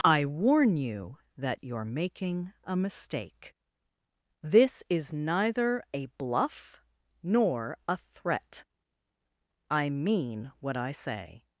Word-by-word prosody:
"I 150 -3 +8
warn 220 - +5
you 120 -2 -5 0.2
that 130 -2 -3
you're 120 -4 -6
making 180 - -4
a 185 - -4
mistake. 190 +2 -4 0.9
This 225 - +6
is 165 -4 -1
neither 220 +11 +1
a 140 -1 -4
bluff 125 -3 -2 0.4
nor 180 - +2
a - - +1
threat. - - -5 1.1
I 150 -1 +2
mean 140 - -1
what 135 -1 -4
I 125 +1 -2
say. 100 - -8
150 Hz, 110 wpm, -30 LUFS, 130-190 Hz, 1.1 s, I